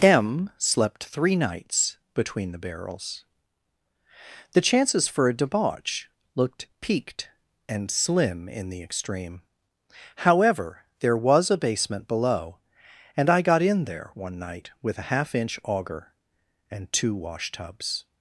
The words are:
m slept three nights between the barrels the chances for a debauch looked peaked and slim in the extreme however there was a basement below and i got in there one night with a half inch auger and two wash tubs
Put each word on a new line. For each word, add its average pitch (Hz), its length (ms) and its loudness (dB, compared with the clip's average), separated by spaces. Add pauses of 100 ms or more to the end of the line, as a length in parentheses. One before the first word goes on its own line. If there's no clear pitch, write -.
m 160 560 6
slept - 460 0
three 180 320 0
nights - 600 -2 (180)
between 98 380 -2
the 87 40 -10
barrels 90 680 -10 (1300)
the 180 80 6
chances - 460 2
for 131 220 2
a 120 80 -2
debauch 143 720 -2 (240)
looked - 340 -2 (140)
peaked - 480 -4 (400)
and 101 220 -4
slim 101 580 0
in 95 200 -8
the 90 120 -8
extreme 90 600 -8 (720)
however 175 680 2 (160)
there 120 160 4
was 139 340 6
a 196 60 4
basement 107 500 -4
below 113 500 -2 (560)
and 143 140 2
i 180 140 4
got 165 200 4
in 190 220 2
there 85 300 -10
one 92 240 -10
night 87 320 -12 (120)
with 110 180 -2
a - 100 -10
half 139 240 0
inch 113 300 -2
auger 90 500 -4 (560)
and 98 240 -8
two 110 220 0
wash 82 360 -8
tubs - 540 -10 (160)